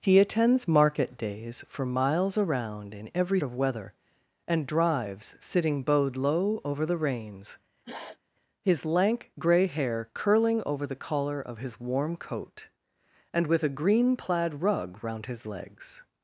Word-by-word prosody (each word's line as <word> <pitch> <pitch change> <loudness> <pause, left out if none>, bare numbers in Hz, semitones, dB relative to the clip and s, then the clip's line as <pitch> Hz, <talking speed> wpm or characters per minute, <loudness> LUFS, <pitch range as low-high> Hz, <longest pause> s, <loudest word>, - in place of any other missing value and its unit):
He 190 -2 +6
attends 230 +4 +5
market 150 -4 +4
days 115 +1 -7
for 135 - -5
miles 140 +10 +1
around 115 - -2
in 105 +2 -12
every 180 +2 +2
of 125 -3 -5
weather, 130 -6 -2 0.5
and 160 -4 0
drives 130 - -1
sitting 155 -6 0
bowed 140 -1 +2
low 170 +11 +1
over 145 +1 -2
the 175 +2 0
reins, 110 -10 -5 1.1
his 170 -4 +1
lank 195 +9 +1
grey 175 +2 +5
hair 120 -9 -3
curling 225 +2 +3
over 145 0 -3
the 135 - -6
collar 145 0 -3
of 120 -4 -11
his 125 -2 -8
warm 135 +7 -2
coat, - - -9 0.7
and 170 0 +3
with 165 +1 +2
a 150 - +3
green 210 - +3
plaid 170 -6 -2
rug 105 - -1
round 115 -1 -6
his 120 -3 -8
legs. 105 -4 -11
145 Hz, 150 wpm, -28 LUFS, 125-175 Hz, 1.1 s, He